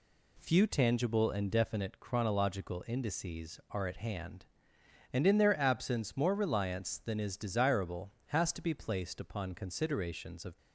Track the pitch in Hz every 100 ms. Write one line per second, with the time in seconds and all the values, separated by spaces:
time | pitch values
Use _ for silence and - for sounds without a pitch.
0 | _ _ _ - - 170 214 - 120 120
1 | 117 110 110 92 101 113 113 104 98 -
2 | - 120 113 101 98 95 - 90 - 123
3 | 117 - 92 82 80 - _ 104 95 87
4 | 113 92 85 90 - _ _ _ _ -
5 | - 127 170 208 208 170 135 127 - 117
6 | 107 - 160 202 196 110 95 90 - -
7 | - 107 104 - 101 101 131 117 87 87
8 | 98 _ _ 151 170 - 165 147 - 98
9 | 90 - 95 107 92 87 92 - 160 131
10 | 87 82 90 85 92 - _